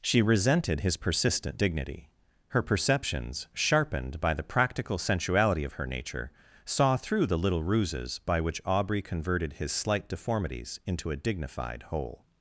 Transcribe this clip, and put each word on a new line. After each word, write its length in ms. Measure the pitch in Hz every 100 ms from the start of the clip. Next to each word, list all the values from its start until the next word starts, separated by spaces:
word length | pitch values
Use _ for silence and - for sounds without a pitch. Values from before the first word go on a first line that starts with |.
She 220 | - 120
resented 580 | 107 110 107 165 - 73
his 160 | 90 -
persistent 640 | - - 123 - - -
dignity. 520 | 101 82 67 - - _ _ _ _
Her 120 | 123
perceptions, 880 | 113 101 - 139 - 69 58 - -
sharpened 680 | - - 156 143 73 64 78
by 120 | 82
the 100 | 76
practical 540 | - 123 123 - - 92
sensuality 680 | - 92 - 92 110 82
of 100 | 69
her 140 | - 67
nature, 440 | 64 - 64 64 _ - -
saw 320 | - - 139 131
through 280 | - 214
the 120 | 127 85
little 260 | 95 87
ruses 560 | 80 110 90 71 62 -
by 140 | - 85
which 220 | 82 78
Aubrey 360 | - 95 98 104
converted 520 | - 85 82 90 80
his 180 | 73 76
slight 360 | - 107 104 -
deformities 720 | 92 - 110 80 62 60 -
into 240 | - 87 85
a 80 | 71
dignified 680 | 117 95 71 - 60 58
whole. 440 | - 80 62 - _ _